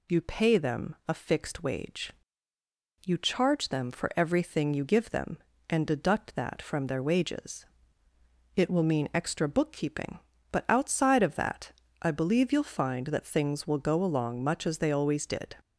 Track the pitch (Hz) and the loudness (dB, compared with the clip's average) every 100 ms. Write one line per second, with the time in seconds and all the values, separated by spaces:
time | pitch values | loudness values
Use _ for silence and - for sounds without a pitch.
0 | _ 170 - - 226 214 143 120 - - | _ 0 0 0 4 4 2 -4 -6 -8
1 | - 160 - 156 - - 160 98 - - | -6 -6 0 0 0 -6 -4 -4 -8 -10
2 | - - _ _ _ _ _ _ _ _ | -12 -14 _ _ _ _ _ _ _ _
3 | - 170 - - 254 285 - 131 123 - | -2 0 0 2 2 2 0 -2 -4 -4
4 | - - 165 175 175 160 147 143 139 220 | -2 0 2 2 0 0 0 0 2 2
5 | - 135 - 156 _ _ - 160 151 147 | 2 -4 -4 -12 _ _ -2 -2 0 0
6 | 185 220 - - 123 - - 151 131 131 | 2 0 -2 -6 -6 -8 -6 -4 -2 -2
7 | 139 180 160 - - - - _ _ _ | 0 0 0 -6 -10 -16 -16 _ _ _
8 | _ _ _ _ _ - 175 180 160 156 | _ _ _ _ _ 0 2 2 2 2
9 | 147 170 - - 151 254 302 - 147 - | 0 -2 -4 -2 0 2 0 -4 -6 -6
10 | - - _ _ _ - - 240 285 - | -10 -12 _ _ _ -2 2 2 2 2
11 | 269 269 180 - - - - _ _ _ | 4 4 4 0 -4 -6 -14 _ _ _
12 | 170 151 170 233 262 285 294 - 131 127 | -4 0 2 2 4 2 0 -2 -2 -2
13 | 131 147 - 160 147 143 - 147 151 160 | -2 -4 0 0 0 -2 -2 -2 0 0
14 | 190 139 120 120 135 165 170 160 160 143 | 2 0 -2 -2 -2 -2 -4 -2 0 2
15 | 143 147 - - - - _ | 2 0 -2 -6 -8 -16 _